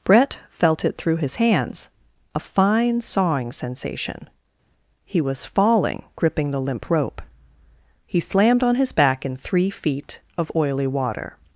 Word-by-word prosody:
Brett 230 +8 +5
felt 160 -2 +2
it - - 0
through 165 -1 0
his 145 -5 -3
hands, 230 -1 +1 0.5
a - - 0
fine 230 +5 +2
sawing 160 - 0
sensation... 125 +1 -6 0.8
He 170 - 0
was 135 -2 -2
falling, 215 +1 +2
gripping 155 -3 0
the 135 - -2
limp 130 -5 -5
rope... - - 0 0.9
He 175 - 0
slammed 230 +8 +4
on 245 0 +3
his 270 -1 +1
back 135 -2 +3
in 130 -1 -4
three 180 +8 0
feet 145 -7 -5 0.2
of 165 - -2
oily 140 -4 0
water. 135 -1 -3
165 Hz, 145 wpm, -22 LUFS, 135-210 Hz, 0.9 s, Brett